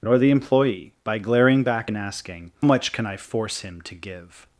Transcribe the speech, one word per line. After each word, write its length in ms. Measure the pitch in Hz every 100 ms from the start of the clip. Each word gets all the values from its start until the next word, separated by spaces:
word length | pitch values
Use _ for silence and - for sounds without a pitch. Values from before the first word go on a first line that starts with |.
Nor 140 | 113 127
the 140 | 135
employee 640 | 139 - 131 135 92 73 _
by 160 | - 107
glaring 420 | 101 120 127 135
back 300 | 123 113 110
and 100 | 107
asking, 540 | 101 - - 87 85 _
"Much 320 | 147 135 -
can 120 | - 110
I 120 | 98
force 420 | - 113 107 -
him 220 | 98 87
to 120 | 80
give?" 520 | 87 98 90 87 - _